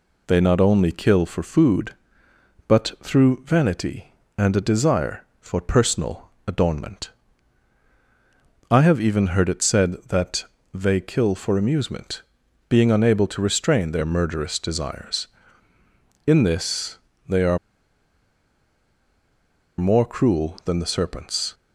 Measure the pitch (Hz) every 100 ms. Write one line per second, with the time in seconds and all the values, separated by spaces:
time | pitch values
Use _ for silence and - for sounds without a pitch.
0 | _ _ - 90 90 90 98 104 87 -
1 | - 98 85 - - - 156 90 - -
2 | _ _ _ _ _ _ - 110 - -
3 | - 135 131 127 - 165 123 87 73 -
4 | - _ _ - 98 98 - 110 156 110
5 | 64 - _ _ - 87 - 123 117 -
6 | 67 - - _ - 90 87 76 - 104
7 | - _ _ _ _ _ _ _ _ _
8 | _ _ _ _ _ _ _ 120 160 139
9 | 110 104 98 92 90 90 - 110 90 92
10 | - 92 90 - - _ _ 92 98 95
11 | - - 110 95 - 98 104 156 120 -
12 | - - _ _ _ _ _ 117 117 107
13 | 117 104 98 - 98 - - 139 82 80
14 | 78 87 85 78 76 - - 82 73 -
15 | - - - _ _ _ _ _ _ _
16 | _ _ - 160 98 82 - - - -
17 | _ _ - 95 90 87 _ _ _ _
18 | _ _ _ _ _ _ _ _ _ _
19 | _ _ _ _ _ _ _ - 90 113
20 | 117 - 131 82 78 - - 87 85 -
21 | 85 - - - - - _